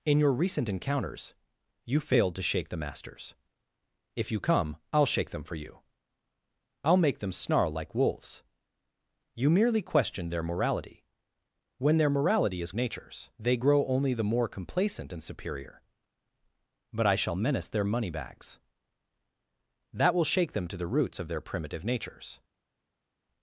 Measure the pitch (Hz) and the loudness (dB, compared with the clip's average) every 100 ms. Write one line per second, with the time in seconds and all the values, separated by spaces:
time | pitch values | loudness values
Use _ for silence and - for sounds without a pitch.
0 | - 147 147 127 185 - 117 95 - 139 | 4 4 4 2 0 0 0 -2 -2 -2
1 | 80 57 - _ _ _ _ _ - 143 | -4 -8 -14 _ _ _ _ _ -2 -2
2 | - 131 95 87 90 95 82 85 73 - | 4 4 4 0 -2 -2 -2 -6 -4 -6
3 | - 55 - - _ _ _ _ _ _ | -10 -14 -18 -18 _ _ _ _ _ _
4 | _ - 110 107 - 151 78 76 _ 151 | _ -8 -4 -2 2 2 0 -6 _ 2
5 | 143 117 90 80 73 82 73 - _ _ | 2 0 -2 -6 -8 -8 -10 -16 _ _
6 | _ _ _ _ _ _ _ _ 143 185 | _ _ _ _ _ _ _ _ 2 4
7 | 160 - 98 - - 151 85 80 80 113 | 4 2 -4 -4 0 2 2 0 -4 0
8 | 131 - - - _ _ _ _ _ _ | 0 0 -12 -16 _ _ _ _ _ _
9 | _ _ _ - 139 170 240 220 - 147 | _ _ _ 0 2 4 4 2 2 2
10 | - - 87 85 82 87 127 101 - 65 | 2 -4 -2 -2 -2 0 0 -2 -6 -20
11 | _ _ _ _ _ _ _ _ 135 160 | _ _ _ _ _ _ _ _ 2 4
12 | 147 143 151 214 113 90 85 104 123 - | 4 2 2 2 0 -2 -4 -2 -4 -6
13 | - - - - 110 123 131 147 131 131 | -12 -16 -16 -4 0 2 4 4 2 0
14 | 139 117 104 117 117 - 85 - 202 - | 2 0 0 0 0 -4 -4 -2 -2 -2
15 | - 85 - 80 85 71 67 - _ _ | -6 -8 -8 -8 -6 -6 -10 -18 _ _
16 | _ _ _ _ _ _ _ _ _ 110 | _ _ _ _ _ _ _ _ _ 0
17 | 104 95 - 90 120 117 - 107 101 117 | 2 2 0 0 0 0 -2 0 0 0
18 | 101 78 62 - - - _ _ _ _ | -2 -6 -8 -12 -14 -14 _ _ _ _
19 | _ _ _ _ _ _ _ _ _ 101 | _ _ _ _ _ _ _ _ _ 2
20 | 156 175 160 - 175 104 90 87 87 131 | 2 4 2 2 0 -2 -4 -4 0 0
21 | 117 - 82 80 - 90 78 82 92 123 | 0 -4 -4 -4 -4 -6 -4 -6 -4 -4
22 | - - - - _ _ _ _ _ _ | -6 -14 -18 -18 _ _ _ _ _ _
23 | _ _ _ _ | _ _ _ _